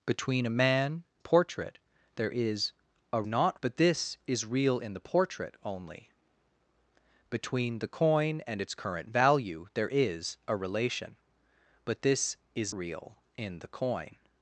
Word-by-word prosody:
Between 125 +1 0
a - - 0
man 130 +6 +3
portrait 170 +1 +2 0.4
there - - -1
is 110 -4 0 0.4
a 115 - +2
not, 115 - +2
but 125 -1 -3
this 165 0 +4
is 120 -4 0
real 130 +1 +2
in 110 -4 -8
the 95 - -9
portrait 180 - 0
only. 90 -5 -9 1.2
Between 120 -3 -2
the - - -4
coin 155 -1 +3
and 110 -3 -4
its - - -4
current 95 +1 -6
value 120 - +4
there 110 -1 0
is 130 -12 0
a 110 - +1
relation, 105 +5 -2 0.7
but - - -3
this 135 -1 +3 0.2
is 105 -3 -2
real 85 -4 -9 0.2
in 100 -6 -7
the - - -14
coin. - - -4
120 Hz, 140 wpm, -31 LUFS, 105-135 Hz, 1.2 s, this